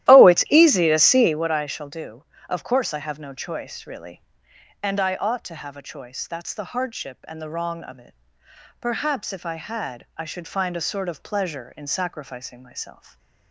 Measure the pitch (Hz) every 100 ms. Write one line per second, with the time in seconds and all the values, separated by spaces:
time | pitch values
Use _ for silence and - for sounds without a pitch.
0 | - 269 196 175 - 302 330 202 165 156
1 | - 254 208 151 165 156 147 - 143 165
2 | 135 117 _ - - 180 - 262 220 151
3 | 147 147 143 131 - 156 131 - - 110
4 | 85 - _ _ _ - - _ 202 196
5 | 190 185 208 240 - 156 143 143 - 151
6 | 123 131 - 170 - - 185 247 262 -
7 | 135 - - 160 156 165 170 170 - 127
8 | 123 _ _ _ _ - - _ 240 226
9 | 302 269 - 185 170 165 185 220 147 123
10 | - - 160 180 165 196 185 170 - 196
11 | 180 160 - 202 185 147 120 - 143 -
12 | 175 - 139 123 - 123 123 135 - -
13 | - _ _ _ _